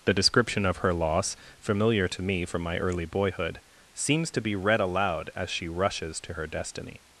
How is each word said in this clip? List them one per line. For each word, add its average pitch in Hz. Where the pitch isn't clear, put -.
The 107
description 101
of 92
her 92
loss, 82
familiar 107
to -
me 92
from 87
my 85
early 90
boyhood, 90
seems 156
to 127
be 110
read 107
aloud 90
as 92
she -
rushes 85
to -
her 80
destiny. -